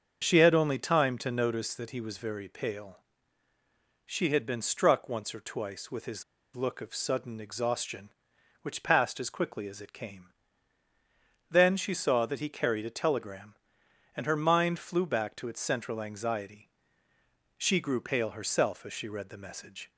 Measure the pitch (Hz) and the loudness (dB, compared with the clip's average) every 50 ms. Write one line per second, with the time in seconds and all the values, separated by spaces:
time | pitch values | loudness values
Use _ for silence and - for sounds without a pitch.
0 | _ _ _ _ - - 175 160 160 170 165 160 156 151 139 127 - - 165 160 | _ _ _ _ 0 6 8 10 10 10 8 6 4 4 0 -2 2 4 4 4
1 | 143 131 123 117 - 127 123 123 120 120 113 113 107 - - - 117 113 - 123 | 6 4 0 -2 -4 -2 0 2 2 2 2 -2 -4 -4 -6 -8 -8 -8 -6 -6
2 | 110 110 101 101 - 110 107 101 101 92 _ - - 117 101 101 104 98 90 - | -6 -6 -8 -6 -6 -6 -6 -6 -8 -12 _ -4 -4 -4 -4 -4 -10 -12 -18 -20
3 | _ _ _ _ _ _ _ _ _ _ _ _ _ _ _ _ _ _ _ _ | _ _ _ _ _ _ _ _ _ _ _ _ _ _ _ _ _ _ _ _
4 | _ - - - 175 143 143 147 113 117 123 117 - - - - 190 170 139 - | _ -10 -4 -2 0 2 0 0 0 -2 -6 -4 -4 -4 -2 4 6 6 6 6
5 | - - 123 110 101 - - 110 _ - - 127 107 98 98 - - - 131 113 | 2 -6 -6 -6 -6 -8 -10 -10 _ -8 -6 -6 -6 -6 -6 -10 -10 -8 -8 -8
6 | - 131 110 101 - _ _ _ _ _ - 123 131 123 - - 117 104 - - | -6 -8 -8 -10 -12 _ _ _ _ _ -6 -4 -4 -4 -2 -6 -12 -10 -8 -6
7 | - - 131 123 - 127 113 110 107 104 - 113 120 120 120 - - - - 98 | -2 -2 -2 -2 -2 -6 -10 -10 -10 -10 -4 -2 0 0 0 0 -4 -8 -8 -12
8 | 101 101 _ _ _ _ _ _ _ _ _ _ _ 151 - - - - 165 143 | -12 -18 _ _ _ _ _ _ _ _ _ _ _ -8 -8 -8 -4 -2 0 0
9 | 123 - - - 127 - - - 175 - - - 104 98 98 101 104 - - - | 0 -2 -4 -8 -8 -8 -4 -4 -6 -4 -4 -8 -8 -8 -10 -12 -14 -16 -12 -12
10 | 120 101 95 92 90 _ _ _ _ _ _ _ _ _ _ _ _ _ _ _ | -12 -12 -12 -16 -20 _ _ _ _ _ _ _ _ _ _ _ _ _ _ _
11 | _ _ _ _ _ _ _ _ _ _ 156 175 180 180 190 190 - - 180 - | _ _ _ _ _ _ _ _ _ _ 6 8 8 8 6 0 -2 -4 -4 -2
12 | - 147 127 120 117 113 143 113 147 147 - - - 123 113 107 107 117 - - | 2 4 4 4 4 2 -2 -4 -6 -8 -4 0 0 2 2 0 -2 -6 -6 0
13 | - 170 147 151 - 104 98 95 101 107 - _ _ _ _ _ _ _ _ _ | 0 2 2 0 -2 -6 -12 -12 -14 -20 -20 _ _ _ _ _ _ _ _ _
14 | _ _ _ - 135 151 156 151 156 160 170 170 170 170 175 - - - 175 175 | _ _ _ -6 -2 0 0 2 4 4 6 6 4 2 0 -4 -8 -2 0 0
15 | 185 160 127 113 110 104 _ - - 120 113 - - - 135 120 - - 117 110 | 2 2 0 0 0 -2 _ -8 -8 -8 -8 -6 -2 -2 -2 -2 -2 -4 -4 -4
16 | 107 107 107 98 110 117 117 107 101 98 104 107 - _ _ _ _ _ _ _ | -4 -6 -8 -4 -2 -2 -2 -2 -4 -8 -14 -20 -20 _ _ _ _ _ _ _
17 | _ _ _ _ _ _ _ _ _ _ _ _ - - 196 175 131 139 131 117 | _ _ _ _ _ _ _ _ _ _ _ _ 0 2 2 2 2 0 -2 -2
18 | - - 135 123 113 107 - 113 101 - - - 135 107 90 - - 104 - - | 0 0 0 0 0 0 -4 -6 -6 -2 2 2 2 2 2 -8 -12 -10 -10 -8
19 | - 107 104 104 98 95 - 101 98 92 90 - - - 98 - - - _ | -8 -6 -6 -8 -8 -8 -12 -14 -14 -14 -14 -14 -16 -14 -14 -16 -16 -14 _